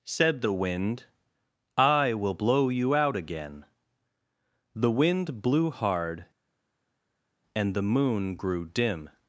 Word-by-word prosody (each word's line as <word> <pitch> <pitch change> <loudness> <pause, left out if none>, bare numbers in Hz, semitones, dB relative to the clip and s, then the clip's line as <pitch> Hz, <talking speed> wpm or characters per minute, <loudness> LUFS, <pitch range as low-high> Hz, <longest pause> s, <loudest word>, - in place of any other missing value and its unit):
Said 160 +1 +2
the 110 -4 0
Wind 95 +6 -3 0.7
"I 135 -2 +5
will 100 -2 -2
blow 125 +8 +2
you 125 +3 +1
out 145 -2 +2
again." 75 -4 -9 1.1
The 115 +1 +1
Wind 155 - +1
blew 155 +6 +2
hard, 85 - -3 1.3
and 100 -3 -1
the 100 - -1
Moon 105 -4 0
grew 90 -2 -3
dim. 85 -3 -2
110 Hz, 115 wpm, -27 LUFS, 95-135 Hz, 1.3 s, I